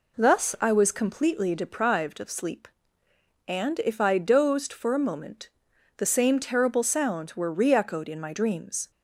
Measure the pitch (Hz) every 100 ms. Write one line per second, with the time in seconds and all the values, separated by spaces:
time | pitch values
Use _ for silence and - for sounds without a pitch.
0 | _ - 233 349 - - 226 214 202 -
1 | 202 - 311 320 185 170 180 - 226 196
2 | 156 - - - 170 - - _ _ _
3 | _ _ _ _ - 185 233 330 - 220
4 | 202 190 170 254 294 277 277 - 233 269
5 | 269 151 - - - _ _ _ _ -
6 | 196 - 247 269 - 247 254 247 233 302
7 | 269 165 156 - 175 160 262 247 202 165
8 | 156 156 156 156 220 170 - - - _